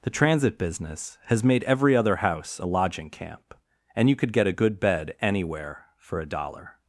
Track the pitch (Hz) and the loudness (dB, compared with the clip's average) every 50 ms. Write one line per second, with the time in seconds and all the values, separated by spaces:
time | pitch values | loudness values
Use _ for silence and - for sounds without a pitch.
0 | - 120 - - 147 151 160 151 135 117 - _ 92 85 82 - 80 78 78 - | -8 -6 0 2 2 2 4 2 2 0 0 _ -6 -6 -6 -8 -10 -10 -10 -12
1 | - - - _ _ - 120 110 113 127 127 120 - 127 135 131 139 143 131 120 | -14 -16 -18 _ _ 0 0 4 4 4 4 4 2 0 2 4 4 4 6 6
2 | 107 110 95 - - 95 82 78 80 - - - 92 90 90 92 92 90 - - | 4 4 2 2 2 0 0 -2 -8 -12 -10 -8 -4 -2 0 2 0 0 -2 -6
3 | 80 78 - - 85 82 80 - _ _ - _ _ _ _ _ _ _ _ - | -12 -14 -14 -14 -14 -14 -14 -18 _ _ -20 _ _ _ _ _ _ _ _ 2
4 | 117 135 143 - - 120 104 120 104 98 90 - 110 110 107 95 - 101 92 80 | 4 4 4 2 -2 0 2 2 2 2 2 2 0 0 2 0 0 0 0 0
5 | 78 78 - _ - 104 98 98 90 80 80 78 76 73 76 - - _ _ _ | -4 -8 -8 _ -2 -2 0 0 -2 -4 -6 -8 -10 -12 -14 -16 -20 _ _ _
6 | _ - - 85 80 76 87 76 73 71 73 73 - - - _ _ | _ -8 -8 -8 -6 -6 -6 -6 -6 -8 -10 -14 -18 -20 -20 _ _